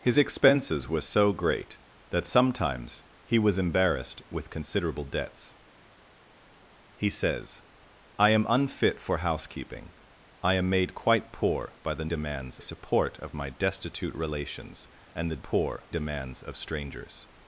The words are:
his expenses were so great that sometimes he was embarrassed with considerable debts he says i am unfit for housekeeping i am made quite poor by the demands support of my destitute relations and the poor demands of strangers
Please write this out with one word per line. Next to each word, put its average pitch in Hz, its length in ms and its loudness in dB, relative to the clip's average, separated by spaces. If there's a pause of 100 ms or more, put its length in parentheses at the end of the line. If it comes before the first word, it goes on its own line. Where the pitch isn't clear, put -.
his 120 160 4
expenses 131 720 4
were 76 160 0
so 104 260 6
great 76 460 -2 (320)
that 87 160 0
sometimes 76 760 2 (200)
he 117 140 2
was 104 220 4
embarrassed 87 720 0
with 82 180 -6
considerable 78 540 -2
debts - 540 -6 (1400)
he 104 120 0
says 71 540 -2 (560)
i 107 140 6
am 110 180 4
unfit 127 500 2
for 87 200 -2
housekeeping 80 720 -6 (500)
i 95 140 2
am 92 160 2
made 92 240 2
quite - 360 0
poor 76 520 -2
by 78 100 -2
the 78 180 -4
demands 76 540 -4
support - 580 -2
of 71 160 -10
my 71 160 -6
destitute 87 640 -4
relations 73 760 -6 (280)
and 85 160 -2
the 71 120 -6
poor 73 460 -2
demands 73 540 -6
of - 160 -6
strangers 69 680 -8 (200)